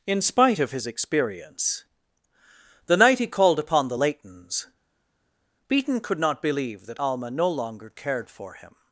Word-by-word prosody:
In 195 0 0
spite 245 +4 +5
of 145 - 0
his 130 -3 -6
experience 115 - -2 1.0
the 175 - +5
night 255 +5 +8
he 240 - -1
called 185 -7 +4
upon 150 -2 +1
the 125 -1 -5
Leightons, 95 -10 -3 1.0
Beaton 275 -3 +1
could 195 -6 -4
not 155 -4 0
believe 135 - -4
that 115 +4 -11
Alma 130 -3 -3
no 170 +8 0
longer 115 - -7
cared 130 -7 -6
for - - -15
him. - - -21
145 Hz, 155 wpm, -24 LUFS, 120-190 Hz, 1.0 s, night